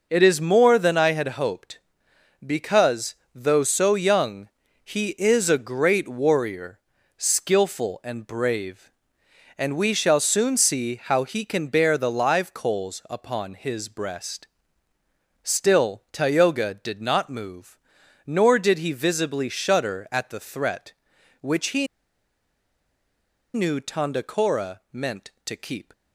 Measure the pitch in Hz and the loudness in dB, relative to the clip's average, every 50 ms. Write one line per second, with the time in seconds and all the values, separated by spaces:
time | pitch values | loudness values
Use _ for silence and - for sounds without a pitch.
0 | _ _ 160 180 185 190 175 151 160 165 190 226 247 240 240 226 175 175 165 165 | _ _ 4 6 6 6 6 4 0 4 6 6 8 8 6 6 4 2 2 4
1 | 160 160 156 156 147 131 123 147 143 113 92 - _ _ - _ _ _ _ _ | 2 2 2 0 -4 -6 -4 -4 -4 -4 -4 -6 _ _ -20 _ _ _ _ _
2 | _ _ _ _ _ _ _ _ - 135 147 151 - - 202 214 190 143 120 113 | _ _ _ _ _ _ _ _ -8 -6 -6 -6 -4 2 4 6 6 6 2 0
3 | 113 - - _ _ _ _ 127 120 147 151 151 139 - - - 185 202 208 202 | -6 -10 -10 _ _ _ _ -4 0 2 4 4 2 2 0 2 2 2 2 2
4 | 175 190 208 190 147 110 101 98 101 _ _ _ _ _ _ _ _ - - 208 | 2 2 2 2 2 -2 -6 -12 -18 _ _ _ _ _ _ _ _ -8 -4 -4
5 | 214 202 - - 185 214 233 240 190 170 160 135 113 120 127 127 147 175 202 196 | -4 -4 -4 0 2 4 4 4 4 2 2 0 0 -8 -4 0 2 2 2 2
6 | - - 123 123 139 156 156 139 120 110 98 90 90 90 95 _ _ _ _ _ | -2 -6 -6 0 2 2 2 2 0 -4 -8 -10 -12 -14 -16 _ _ _ _ _
7 | _ _ _ _ - - - - _ - 190 196 202 190 - - 123 101 90 - | _ _ _ _ -4 -2 -2 -2 _ 2 4 4 4 2 0 -4 -4 -4 -4 -8
8 | - 123 120 117 107 - 113 117 120 123 117 107 98 95 92 _ _ _ _ _ | -10 -10 -10 -10 -12 -10 -6 -2 0 0 0 -2 -4 -8 -12 _ _ _ _ _
9 | _ _ _ _ _ _ _ _ _ _ _ - 131 139 139 151 202 220 214 - | _ _ _ _ _ _ _ _ _ _ _ -6 -4 -4 -2 -2 0 0 0 0
10 | - 180 151 147 - - - 208 226 262 269 240 - - 151 131 120 120 123 117 | 2 2 2 2 2 0 0 2 0 0 0 0 0 0 0 -2 -4 -4 -6 -8
11 | - - 139 131 131 - - 220 214 - - 185 156 139 120 160 160 160 156 143 | -2 0 0 0 0 -2 -6 -8 -6 -4 -4 -4 -4 0 0 2 2 2 2 0
12 | 131 123 117 120 120 135 156 185 185 - _ - - 123 107 98 95 95 - - | 0 -2 0 0 0 2 2 0 -2 -4 _ -6 -4 -2 -2 -2 -6 -8 -12 -16
13 | _ - - - - - 127 110 98 95 92 - - 139 120 110 107 107 _ - | _ -12 -12 -12 -8 -6 -6 -6 -6 -8 -12 -10 -8 -6 -6 -6 -10 -12 _ -8
14 | 104 98 90 87 - - - - - _ _ _ _ _ _ _ _ _ _ _ | -8 -8 -8 -10 -12 -12 -14 -14 -16 _ _ _ _ _ _ _ _ _ _ _
15 | _ _ _ _ _ _ _ _ _ - - - - 196 190 170 123 107 98 - | _ _ _ _ _ _ _ _ _ -4 -4 0 4 4 4 4 4 2 -4 -12
16 | _ _ - - 151 139 143 156 175 175 156 123 110 101 98 - _ 117 104 101 | _ _ -6 -2 -2 2 4 4 4 4 4 0 -4 -4 -6 -8 _ -10 -10 -6
17 | 110 120 143 190 190 - 135 117 104 95 90 90 90 - _ _ _ _ _ _ | -4 -2 -2 -2 -2 -4 -10 -10 -10 -12 -14 -16 -20 -20 _ _ _ _ _ _
18 | _ _ _ _ _ - 151 180 214 240 247 233 180 202 190 156 160 170 143 120 | _ _ _ _ _ -4 0 4 4 4 4 4 2 2 0 2 0 -6 -4 -2
19 | 139 170 170 156 165 147 143 139 135 120 - - - - 196 180 123 104 95 95 | -2 -2 0 0 -4 -4 -2 -4 -4 -4 -6 -6 0 0 0 2 0 -2 -6 -8
20 | 104 - 123 127 - _ 117 104 - - - 135 139 120 95 95 _ - _ _ | -10 -6 -6 -6 -6 _ -14 -14 -14 -14 -8 -4 -4 -4 -4 -6 _ -20 _ _
21 | _ _ _ _ _ _ _ _ - 131 156 170 - - - 277 277 - _ _ | _ _ _ _ _ _ _ _ -4 -2 -2 -2 -2 -4 -4 -4 -4 -4 _ _
22 | _ _ _ _ _ _ _ _ _ _ _ _ _ _ _ _ _ _ _ _ | _ _ _ _ _ _ _ _ _ _ _ _ _ _ _ _ _ _ _ _
23 | _ _ _ _ _ _ _ _ _ _ - 226 190 165 151 139 - - - 160 | _ _ _ _ _ _ _ _ _ _ -4 -2 0 0 0 -2 -4 -6 -4 -4
24 | 147 143 131 131 - - - - 214 208 156 113 98 92 92 104 _ _ - 123 | -4 -2 -2 -4 -6 -4 -2 0 0 2 0 -2 -2 -6 -10 _ _ _ -10 -8
25 | 135 135 110 95 _ - _ _ _ - 113 _ - - 135 98 - _ _ _ | -6 -6 -8 -8 _ -20 _ _ _ -12 -12 _ -10 -10 -10 -10 -10 _ _ _
26 | _ _ | _ _